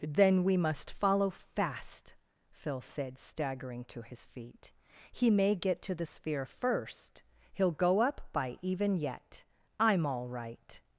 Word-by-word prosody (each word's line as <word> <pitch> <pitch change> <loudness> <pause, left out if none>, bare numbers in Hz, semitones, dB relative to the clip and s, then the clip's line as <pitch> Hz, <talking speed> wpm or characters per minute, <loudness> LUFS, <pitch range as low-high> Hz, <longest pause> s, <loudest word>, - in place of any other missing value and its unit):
"Then 185 +5 +5
we 190 0 +4
must 155 -4 0
follow 200 0 +3
fast!" 185 - -5 0.4
Phil 135 -3 -6
said, 130 -1 -7
staggering 130 -4 -5
to 120 - -11
his 120 +1 -11
feet. 120 - -14 0.4
"He 245 -1 +3
may 200 -1 +5
get 185 -2 -1
to 185 - -2
the 170 0 -4
sphere 150 -3 -3
first; 250 - -3 0.3
he'll 185 -5 +1
go 180 +5 +4
up 265 +5 +1
by 125 -2 -2
even 190 +2 +1
yet! 145 -6 -5 0.3
I'm 210 -7 +5
all 125 -3 -3
right!" 120 -1 -9
170 Hz, 150 wpm, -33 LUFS, 130-195 Hz, 0.4 s, Then